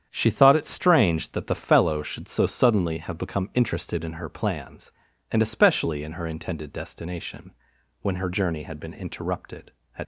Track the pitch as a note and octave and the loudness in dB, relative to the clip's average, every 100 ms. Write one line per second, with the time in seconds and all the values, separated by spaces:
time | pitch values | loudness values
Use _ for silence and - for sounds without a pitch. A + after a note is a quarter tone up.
0 | _ - A#2 - C#3 D3+ - - F3+ D#3+ | _ 0 0 6 6 6 0 0 4 6
1 | F#2+ D#2+ - F2+ - - - D3 F2 D2+ | 6 2 -2 -8 -4 -6 4 4 4 0
2 | D2+ - E2+ - F#2+ - B2+ G#2+ F2 D#2+ | -4 -10 -6 0 0 4 4 4 0 -4
3 | - E2+ F2+ F#2+ F#2 - A#2+ E2+ - E2 | -6 -8 -4 -4 -2 0 0 -2 -4 -4
4 | D#2+ D#2+ E2+ - G#2+ D#2+ C2+ D2+ - _ | -4 -6 -10 -4 -4 -2 -8 -16 -20 _
5 | _ _ _ A2 A2 - G3+ - - D2 | _ _ _ 0 0 4 4 4 -2 -4
6 | D#2 E2 E2 D#2+ - D#2+ D2 D#2+ D#2+ - | -6 -6 -6 -4 -6 -6 -6 -8 -10 -8
7 | E2+ F2 - - F#2 _ _ _ _ _ | -8 -6 -8 -14 -16 _ _ _ _ _
8 | G2 F2+ F#2 F2+ F#2 D#2+ - D2+ E2 - | -4 -2 -2 0 0 0 -6 -10 -10 -8
9 | F#2 - F2 - - D#2+ - _ _ - | -10 -6 -4 -4 -6 -16 -16 _ _ -10